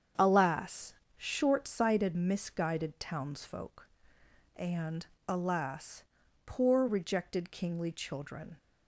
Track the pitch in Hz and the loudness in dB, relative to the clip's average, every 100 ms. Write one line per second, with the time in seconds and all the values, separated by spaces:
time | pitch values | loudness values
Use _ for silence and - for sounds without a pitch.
0 | _ - 190 196 180 151 180 - - - | _ 4 8 8 6 2 -6 -10 -10 -14
1 | _ _ - - 285 277 - - 226 214 | _ _ -6 0 2 2 0 0 2 4
2 | 196 170 180 202 - - 160 165 160 - | 2 0 0 -2 -4 -2 -2 -2 -4 -8
3 | - 156 139 143 - - - - - _ | -8 -6 -6 -8 -10 -10 -12 -14 -20 _
4 | - _ - _ _ - 175 170 160 160 | -20 _ -20 _ _ -8 -4 -2 -4 -6
5 | - _ - 180 180 175 135 143 - - | -10 _ -4 -2 0 -2 -2 -6 -12 -14
6 | _ _ _ _ - - 254 262 254 208 | _ _ _ _ -12 2 6 6 4 0
7 | 165 185 - 180 175 - 175 170 170 165 | 0 -2 0 -6 -6 -6 -4 -2 -4 -6
8 | - 139 147 147 156 160 _ _ | -8 -8 -8 -12 -14 -16 _ _